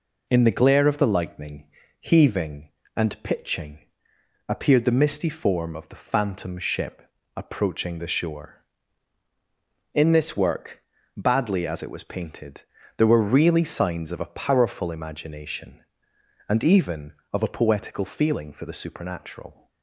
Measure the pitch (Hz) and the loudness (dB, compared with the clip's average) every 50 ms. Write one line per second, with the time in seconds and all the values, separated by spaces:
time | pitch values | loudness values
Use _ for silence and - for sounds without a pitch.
0 | _ _ _ _ _ _ 131 123 120 117 110 - 123 135 135 143 143 147 143 - | _ _ _ _ _ _ 4 4 4 4 4 4 4 6 6 6 4 2 2 2
1 | 147 117 98 90 87 - - - 73 73 73 73 - _ _ _ _ _ _ _ | 2 2 2 0 0 -2 -8 -12 -12 -12 -12 -14 -16 _ _ _ _ _ _ _
2 | - - 170 165 151 131 92 95 82 78 73 73 76 _ _ _ _ _ _ 107 | 0 4 6 6 6 6 4 0 -4 -4 -8 -12 -16 _ _ _ _ _ _ 0
3 | 110 107 - _ - - 170 - - - - - 78 73 73 73 _ _ _ _ | 0 0 -2 _ -6 -6 -6 -6 -4 -8 -8 -8 -8 -12 -16 -18 _ _ _ _
4 | _ _ _ _ _ _ _ _ _ - 110 - - - 135 123 113 123 117 127 | _ _ _ _ _ _ _ _ _ -6 -6 -2 4 4 4 4 4 2 2 2
5 | 147 147 - - - 160 - - - 104 92 85 82 82 78 80 80 _ - - | 2 2 0 -2 -2 -4 -6 0 0 0 0 0 -4 -6 -8 -10 -12 _ -20 -20
6 | - - - 107 104 101 95 - - 95 90 90 - - - - 82 - - _ | -8 -2 -2 -2 -2 -2 -4 -6 -6 -6 -8 -6 -4 -4 -2 -2 -4 -6 -8 _
7 | _ _ _ _ _ _ _ - 92 _ - - 104 95 82 - - 90 85 82 | _ _ _ _ _ _ _ -12 -12 _ -4 -2 -2 -2 -2 -4 -6 -6 -6 -6
8 | 85 82 - - - 82 76 73 76 - - _ _ _ _ _ _ _ _ _ | -4 -2 -2 -2 -2 -4 -8 -10 -14 -16 -20 _ _ _ _ _ _ _ _ _
9 | _ _ _ _ _ _ _ _ _ _ _ _ _ _ _ _ _ _ _ 147 | _ _ _ _ _ _ _ _ _ _ _ _ _ _ _ _ _ _ _ 2
10 | 151 165 165 160 156 - - 101 95 87 80 - - - - _ _ _ _ _ | 4 4 4 4 2 0 0 0 0 0 0 -4 -10 -16 -20 _ _ _ _ _
11 | _ _ _ 101 92 123 123 135 123 107 98 90 85 76 82 - - 57 64 85 | _ _ _ -2 0 2 2 2 0 -2 -2 -2 -2 -2 -4 -4 -6 -8 -10 -12
12 | - _ - 92 87 82 - - 76 71 69 - _ _ _ _ - - _ - | -14 _ -8 -8 -8 -8 -12 -14 -16 -14 -16 -18 _ _ _ _ -20 -20 _ 2
13 | 113 110 117 117 107 101 120 143 156 170 165 170 170 - - - 107 90 85 85 | 4 6 6 4 4 4 4 4 4 6 4 4 2 2 2 2 2 0 0 -4
14 | 82 78 87 80 85 - _ - - - 139 131 120 107 - - 95 85 82 80 | -4 -6 -6 -6 -6 -8 _ -8 -2 0 2 2 2 2 0 -6 -6 -6 -6 -6
15 | 80 78 78 - - 80 73 76 76 - - - 71 69 69 _ _ _ _ _ | -8 -8 -10 -10 -12 -12 -12 -12 -10 -10 -10 -10 -12 -16 -20 _ _ _ _ _
16 | _ _ _ _ _ _ _ _ _ - 107 113 123 156 196 196 139 90 82 76 | _ _ _ _ _ _ _ _ _ 0 0 2 4 4 4 4 4 2 -6 -8
17 | 73 78 - _ _ _ - 101 110 - - - 120 110 107 101 - - - - | -10 -16 -18 _ _ _ -2 -2 -2 -4 0 0 2 2 2 2 -2 -8 -6 -6
18 | 98 - - - 151 156 143 90 76 76 71 - - 73 - - - - - - | -6 -6 -2 -2 -2 -2 -2 -4 -6 -12 -12 -12 -10 -6 -6 -4 -6 -6 -8 -8
19 | 87 90 90 85 - - - - - - _ _ _ _ _ _ | -8 -8 -8 -10 -12 -14 -14 -14 -16 -18 _ _ _ _ _ _